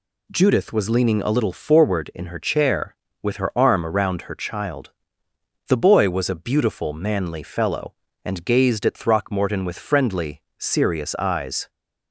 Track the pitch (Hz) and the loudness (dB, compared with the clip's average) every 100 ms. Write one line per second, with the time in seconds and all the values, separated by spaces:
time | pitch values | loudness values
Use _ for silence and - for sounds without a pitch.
0 | _ _ _ 101 196 113 - 110 98 120 | _ _ _ 2 4 4 0 -4 0 2
1 | 120 107 101 113 104 - - 151 135 87 | 2 2 0 0 0 -4 4 4 6 2
2 | 78 - 87 85 - 151 143 85 - _ | -4 -10 -10 -8 -4 0 0 0 -4 _
3 | _ _ 104 - 95 117 131 95 82 92 | _ _ -8 -4 -4 2 4 2 0 0
4 | 98 90 - - - 107 101 73 - _ | 0 -2 -8 -10 -8 -6 -8 -8 -14 _
5 | _ _ _ _ _ _ - 120 180 196 | _ _ _ _ _ _ -2 2 6 6
6 | 101 90 90 85 117 143 117 - 80 76 | 4 0 -4 -6 -2 0 0 -2 -6 -4
7 | 101 101 90 82 71 - 107 71 - _ | -4 -2 -2 -6 -8 -2 -2 -2 -8 _
8 | _ _ - 92 87 123 131 110 113 - | _ _ -8 -6 0 2 2 2 -2 -2
9 | - 110 - 101 101 101 90 85 - 143 | 0 0 0 -2 0 0 -4 -8 0 0
10 | 127 92 80 71 _ _ - - 113 82 | 2 -2 -4 -8 _ _ -6 0 0 0
11 | 73 - 95 85 69 - - _ _ _ | -6 -4 -4 -4 -4 -8 -12 _ _ _
12 | _ | _